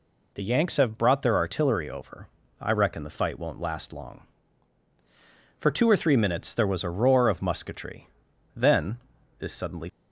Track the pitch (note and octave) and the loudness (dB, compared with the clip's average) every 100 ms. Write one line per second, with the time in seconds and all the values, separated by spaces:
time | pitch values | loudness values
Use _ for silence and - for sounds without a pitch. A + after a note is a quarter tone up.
0 | _ _ _ - G2 B2 E3+ - B2 A2 | _ _ _ -8 0 0 2 2 2 2
1 | A#2 C#3 B2+ G2 E2+ - D3 G2+ D2+ C2+ | 2 4 2 2 0 0 0 0 -2 -10
2 | - - - _ _ _ G#2+ G#2+ G2+ - | -12 -18 -18 _ _ _ -2 2 2 0
3 | D2+ - F2+ C2+ E2 A#1+ E2 D#2+ - C#2+ | -10 -4 -4 -2 -8 -6 -6 -4 -6 -8
4 | B1+ G1+ - _ _ _ _ _ _ _ | -12 -16 -20 _ _ _ _ _ _ _
5 | _ _ _ _ _ _ D3+ - A#3 G#3+ | _ _ _ _ _ _ 0 2 4 4
6 | E3 C3 G2+ E2+ - - G2+ F#2 F2+ F2+ | 4 4 2 0 -4 0 0 0 -2 0
7 | B2+ C3 B2 F2+ F#2 E2 - E2 - - | 2 4 2 0 0 -2 -4 -10 -12 -14
8 | - _ _ _ _ A#2 B2+ A2+ D#2 A#2+ | -20 _ _ _ _ 0 2 2 0 -8
9 | _ _ _ _ - - F2 E2 E2+ _ | _ _ _ _ -6 -4 -4 -8 -10 _
10 | _ | _